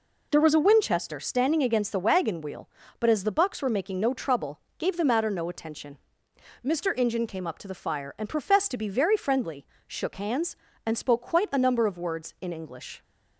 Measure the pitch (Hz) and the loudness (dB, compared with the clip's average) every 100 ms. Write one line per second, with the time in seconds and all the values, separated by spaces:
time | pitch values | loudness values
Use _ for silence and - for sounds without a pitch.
0 | _ _ _ 294 311 311 320 440 - 175 | _ _ _ 4 6 6 6 4 4 -2
1 | - 147 - 247 262 320 254 214 208 185 | -2 -10 -4 0 2 2 2 0 0 -2
2 | 185 330 262 170 151 123 - _ - _ | 2 2 2 -4 -6 -10 -14 _ -20 _
3 | 233 214 190 196 381 - 269 208 185 185 | 2 2 2 2 0 0 -2 -2 -2 -2
4 | 226 269 - 247 143 156 _ _ 339 339 | 0 -2 0 0 -2 -8 _ _ -2 2
5 | 302 226 220 190 170 175 160 151 147 147 | 2 2 2 -2 -4 -6 -12 -12 -14 -16
6 | _ _ _ _ - - 247 320 392 254 | _ _ _ _ -20 -8 -2 0 0 0
7 | 247 226 233 190 180 - 185 190 175 151 | 0 0 -2 -4 -6 -6 -10 -6 -4 -4
8 | 139 - 220 302 - 392 - 214 208 190 | -6 -8 -4 -4 2 2 2 -4 -2 0
9 | 339 427 - 269 170 147 _ _ _ - | 2 2 2 0 -2 -8 _ _ _ -6
10 | 196 - 202 254 339 - _ _ - 220 | -6 -4 -4 -2 -4 -8 _ _ -4 -2
11 | - 233 - 330 415 262 254 240 220 170 | 2 0 2 0 2 2 2 2 0 0
12 | 175 165 - _ 185 165 156 127 - - | -4 -4 -8 _ -8 -6 -8 -12 -14 -16
13 | _ _ _ | _ _ _